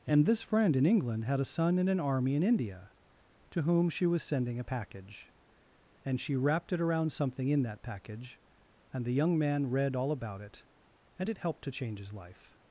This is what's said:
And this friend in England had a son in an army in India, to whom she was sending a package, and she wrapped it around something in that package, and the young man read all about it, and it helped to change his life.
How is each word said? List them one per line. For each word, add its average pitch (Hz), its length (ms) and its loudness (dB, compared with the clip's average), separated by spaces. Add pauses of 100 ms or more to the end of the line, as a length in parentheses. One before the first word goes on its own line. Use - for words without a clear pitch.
And 151 180 6
this 220 160 2
friend 214 340 2
in 131 100 4
England 123 400 2
had 135 140 0
a 139 60 0
son 170 320 0
in 185 100 2
an 190 120 0
army 135 360 0
in 151 80 2
India, 113 460 0 (600)
to 165 120 0
whom 170 260 4
she - 160 -2
was 170 180 2
sending 123 360 -2
a 123 40 -6
package, 104 680 -10 (720)
and 131 160 -2
she - 160 -2
wrapped 147 380 0
it 170 80 -2
around 160 300 0
something 131 380 -2
in 147 140 4
that 110 200 -6
package, 110 560 -10 (520)
and 123 140 -4
the 120 80 -2
young 160 240 2
man 143 320 0
read 135 260 0
all 131 160 -2
about 113 300 -6
it, - 220 -16 (560)
and 185 100 -2
it 214 80 -4
helped - 260 -4
to 139 80 -4
change 113 280 -6
his 98 140 -12
life. 92 440 -16 (120)